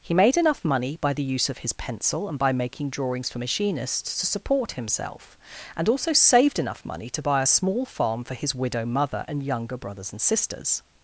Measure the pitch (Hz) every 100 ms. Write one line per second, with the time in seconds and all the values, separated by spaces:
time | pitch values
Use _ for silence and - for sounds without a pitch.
0 | - 170 214 339 330 - 160 131 127 156
1 | 143 139 135 131 - 131 117 - - 110
2 | - 151 196 147 135 127 123 - 143 135
3 | 131 127 127 123 123 - 208 151 123 -
4 | - - - 202 - 277 233 - 110 -
5 | 101 - - - - - - - 170 269
6 | - 311 - 240 285 - 120 - - 82
7 | 113 - 143 139 131 - 185 208 262 -
8 | 117 113 123 123 139 127 127 120 117 127
9 | 143 107 - 147 139 120 117 127 104 101
10 | 95 107 - 220 - - - - _ _